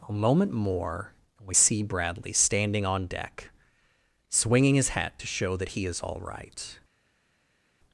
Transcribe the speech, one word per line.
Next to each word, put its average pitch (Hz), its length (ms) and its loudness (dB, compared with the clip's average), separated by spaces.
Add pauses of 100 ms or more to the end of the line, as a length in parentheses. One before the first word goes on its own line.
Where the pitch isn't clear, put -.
A 107 40 -6
moment 127 380 4
more, 92 600 -4 (240)
and 98 100 -18
we 92 80 -6
see 107 300 4
Bradley 92 480 -4
standing 104 540 2
on 95 220 0
deck, - 440 -10 (760)
swinging 131 460 4
his 135 140 4
hat 85 300 -4
to - 100 -12
show 92 300 -2
that 92 120 -4
he 101 180 -4
is 87 160 -4
all 90 180 -6
right. - 600 -12 (1160)